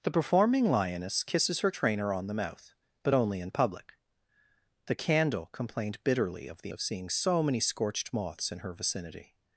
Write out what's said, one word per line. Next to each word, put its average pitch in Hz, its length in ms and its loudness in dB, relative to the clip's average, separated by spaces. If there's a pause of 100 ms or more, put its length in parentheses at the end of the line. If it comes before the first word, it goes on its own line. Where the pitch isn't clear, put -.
The - 80 2
Performing 214 540 4
Lioness 92 580 2
kisses - 360 0
her 196 100 4
Trainer 104 420 0
on 95 140 -2
the 101 80 -6
mouth 95 400 -6 (300)
but 139 120 4
only 104 260 2
in 90 100 -6
public. 98 440 -2 (920)
The 135 80 0
Candle 151 580 2
complained 110 520 -6
bitterly 92 440 0
of 80 120 -12
the 90 120 -8
of - 100 -10
seeing 92 280 -6
so 175 340 0
many 135 160 2
scorched - 520 -2
moths 92 400 -4
in 87 80 -8
her 90 140 -8
vicinity. - 640 -8 (200)